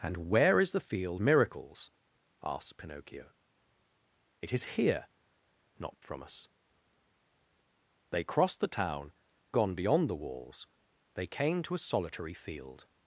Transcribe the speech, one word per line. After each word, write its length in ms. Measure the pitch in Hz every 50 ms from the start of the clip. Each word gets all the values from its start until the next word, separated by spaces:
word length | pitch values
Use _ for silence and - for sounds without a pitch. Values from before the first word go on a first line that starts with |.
"And 280 | - 82 90 87 82 85
where 300 | 95 113 143 185 190 185
is 120 | 190 180
the 80 | - 180
Field 420 | - - 110 95 92 90 87 92
Miracles?" 680 | 101 135 156 143 113 92 - 69 65 69 - - - - _ _ _ _ _ _ _ _ _ _
asked 340 | - 78 69 65 - - -
Pinocchio. 540 | - - 80 76 71 69 - 67 67 60 - _ _ _ _ _ _ _ _ _ _ _ _ _ _ _ _ _ _ _ _ _ _
"It 100 | - -
is 240 | 123 123 - - -
here, 320 | - 233 170 92 71 - _ _ _ _ _ _ _ _ _ _ _ _ _ _ _
not 180 | 85 - - _
from 240 | - - 78 67
us." 260 | 67 - - - - - _ _ _ _ _ _ _ _ _ _ _ _ _ _ _ _ _ _ _ _ _ _ _ _ _ _ _ _ _ _ _ _
They 120 | - 87
crossed 380 | 82 - - 147 175 185 - -
the 60 | -
town 440 | 190 - - 95 87 76 71 71 73 _ _ _ _ _ _ _ _
gone 220 | - 123 107 95 92
beyond 360 | 82 90 101 135 175 175 110
the 60 | 90
walls, 500 | 73 76 69 64 62 62 62 - - - _ _ _ _ _ _ _ _ _ _
they 120 | - 92
came 360 | - - - 139 156 175 180 156
to 100 | - 180
a 40 | -
solitary 560 | - - - 104 87 80 - - 85 80 92
field. 520 | - - - 80 71 65 65 65 - - _ _ _ _